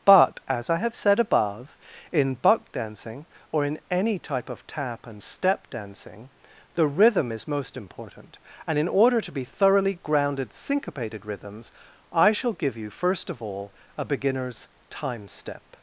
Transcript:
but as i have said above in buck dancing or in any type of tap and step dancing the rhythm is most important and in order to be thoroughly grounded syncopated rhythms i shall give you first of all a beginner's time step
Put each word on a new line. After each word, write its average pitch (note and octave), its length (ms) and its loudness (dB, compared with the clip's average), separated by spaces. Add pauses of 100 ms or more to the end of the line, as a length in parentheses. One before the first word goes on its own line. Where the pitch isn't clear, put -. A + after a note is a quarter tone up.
but F3+ 420 8
as A#2+ 220 -2
i E3 80 2
have A3+ 180 -4
said G3+ 240 2
above A2+ 580 0 (340)
in C3+ 240 2
buck G#3 360 2
dancing A2+ 540 -8 (260)
or D3 140 0
in D3 140 -4 (100)
any G3 280 0
type C3 320 -4
of A#2+ 160 -10
tap B2+ 400 -8
and A2 180 -12
step - 480 -2
dancing G2+ 600 -12 (460)
the D#3+ 120 2
rhythm D#3+ 440 2
is A2+ 160 -6
most C#3+ 300 -4
important G#2+ 640 -14 (280)
and D3+ 120 0
in D#3 80 0
order A3+ 340 4
to F3 100 -12
be C3+ 120 -4
thoroughly G3 580 2
grounded C#3+ 520 0
syncopated A#2 720 -6
rhythms G#2 480 -8 (400)
i F3+ 180 6
shall A3 220 -2
give C3 240 -2
you G#2+ 120 -6
first F3+ 400 -2
of C#3 140 -8
all G2+ 300 -6 (240)
a C#3+ 80 -4
beginner's C3 640 -4 (200)
time A#2+ 380 -6
step - 560 -12